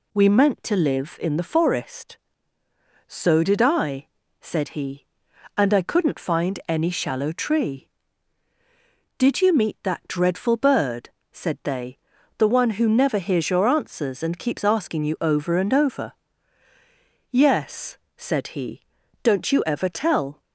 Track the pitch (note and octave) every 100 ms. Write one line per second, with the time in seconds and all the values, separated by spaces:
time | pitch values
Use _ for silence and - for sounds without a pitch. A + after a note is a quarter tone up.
0 | _ G3+ G3+ G#3 D4 - - G3+ D3+ C3+
1 | C#3+ - E3+ D3 F3 D#4+ D#4+ B2+ - -
2 | - - _ _ _ _ _ _ _ _
3 | _ - F#3 D#3+ E3 G3 A#3+ E4+ D3+ C#3
4 | - _ _ _ - E3 C#3+ D#3 C#3 C#3
5 | _ _ _ _ - - G3+ G3 F3+ F4
6 | E4+ - - E3 F3 G3 - D#3+ E3 F3+
7 | D3+ C3 C#3+ E3+ - D#4 F#3 C3+ _ _
8 | _ _ _ _ _ _ _ _ _ _
9 | _ _ C4 - F#4 D#4+ G#3+ - F#3+ F3
10 | - F3 F3+ F3 - A#3 C#4 B3+ C#3 A#2+
11 | - _ _ - E3 D#3 - C3 B2 -
12 | _ _ _ _ G#3+ B3 B3 G3+ A3+ A3+
13 | C4+ G#3 F3 F3+ D#3 F3+ G#3+ D4+ - -
14 | C#3 B2+ E3 E3+ A#3+ - G#3 A3 - D#3
15 | D3+ E3 D#3+ D3+ D3+ E3+ G3 C4+ D4 -
16 | A2+ _ _ _ _ _ _ _ _ _
17 | _ _ _ B3 C#4+ F3+ C3 - - -
18 | _ _ - D3+ - D3 B2 B2+ _ _
19 | _ _ A#3 G3+ F#3 C#4 - D3 F#3 -
20 | E4 B3+ C#3 D3+ _